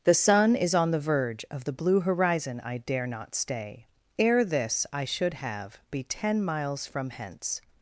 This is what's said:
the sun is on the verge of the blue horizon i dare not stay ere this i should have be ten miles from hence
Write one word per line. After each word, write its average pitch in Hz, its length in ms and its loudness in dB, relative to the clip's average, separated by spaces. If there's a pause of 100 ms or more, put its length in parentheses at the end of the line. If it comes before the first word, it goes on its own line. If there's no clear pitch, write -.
the 175 100 6
sun 214 420 6
is 175 180 0
on 165 180 4
the 160 80 2
verge 135 520 0
of 131 140 -8
the 139 80 -2
blue 185 260 2
horizon 170 640 0
i 120 160 -6
dare 123 300 -4
not 113 260 -8
stay 113 540 -8 (320)
ere 233 240 4
this 143 480 -2
i 139 140 -4
should 175 300 -2
have 104 440 -8 (100)
be 135 140 -4
ten 214 400 -2
miles 147 420 -4
from 131 240 -6
hence - 520 -10 (200)